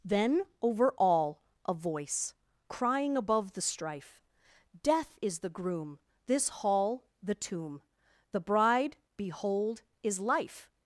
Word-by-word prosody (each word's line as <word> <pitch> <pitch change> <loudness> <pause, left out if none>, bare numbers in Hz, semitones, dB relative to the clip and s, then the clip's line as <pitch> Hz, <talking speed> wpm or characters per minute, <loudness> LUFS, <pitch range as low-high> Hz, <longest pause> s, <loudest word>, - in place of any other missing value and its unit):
Then 215 - +3 0.2
over 235 +3 +4
all 160 -5 +4 0.2
a 185 - +2
voice 160 -4 -2 0.3
Crying 270 +3 +1
above 220 -4 +1
the 190 - -9
strife 155 -5 -4 0.6
"Death 310 +1 +2
is 195 -6 -2
the 190 - -5
Groom: 165 -5 -6 0.3
this 265 +3 +4
Hall, 205 +3 +1 0.2
the 205 +2 -2
Tomb: 160 -8 -7 0.5
The 205 - 0
Bride, 225 - +4 0.2
behold, 205 +3 -2 0.2
is 205 -4 0
Life!" 230 +7 -1
205 Hz, 120 wpm, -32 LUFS, 175-240 Hz, 0.6 s, over